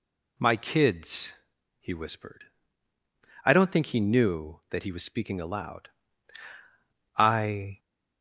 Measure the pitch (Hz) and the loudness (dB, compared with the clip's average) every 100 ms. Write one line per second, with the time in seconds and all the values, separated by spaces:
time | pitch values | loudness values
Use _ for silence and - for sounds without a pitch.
0 | _ _ _ _ 120 117 - 160 139 85 | _ _ _ _ 0 0 -2 2 4 2
1 | - - - - _ _ _ _ - 85 | -4 -4 -4 -12 _ _ _ _ -10 -8
2 | 80 - - - - _ _ _ _ _ | -8 -10 -12 -20 -20 _ _ _ _ _
3 | _ _ _ - - 160 185 170 143 120 | _ _ _ -2 4 6 6 2 0 0
4 | 101 123 110 82 78 78 _ 90 101 87 | 2 4 4 0 -8 -16 _ -6 -6 -6
5 | - - 107 95 85 101 82 - - _ | -6 -6 -6 -6 -6 -8 -8 -14 -20 _
6 | _ _ _ - - - - _ _ _ | _ _ _ -20 -20 -20 -20 _ _ _
7 | _ - 110 113 107 101 98 98 _ _ | _ 2 2 2 -2 -6 -10 -16 _ _
8 | _ _ | _ _